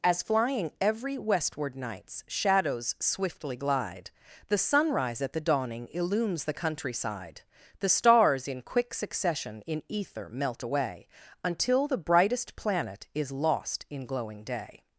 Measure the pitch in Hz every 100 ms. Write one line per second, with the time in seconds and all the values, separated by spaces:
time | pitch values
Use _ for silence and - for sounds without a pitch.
0 | 180 175 - 220 247 269 170 _ 202 220
1 | 262 277 214 185 - - 143 131 123 95
2 | - - - - 202 190 160 123 123 -
3 | - - 185 - 147 127 143 139 101 90
4 | - _ - - - 202 - 285 320 202
5 | 127 117 135 160 156 143 127 117 120 175
6 | 180 208 226 165 - - 160 151 139 120
7 | 117 101 90 - _ _ - _ 185 -
8 | 240 233 185 135 135 127 - 240 - -
9 | 208 - 180 156 - 107 135 156 - 208
10 | 196 - 87 123 139 117 120 143 117 87
11 | - - - - 180 170 - 254 285 240
12 | 156 170 202 240 - - 214 185 113 98
13 | - 156 131 139 160 120 - - - 143
14 | 127 131 110 104 107 120 101 - _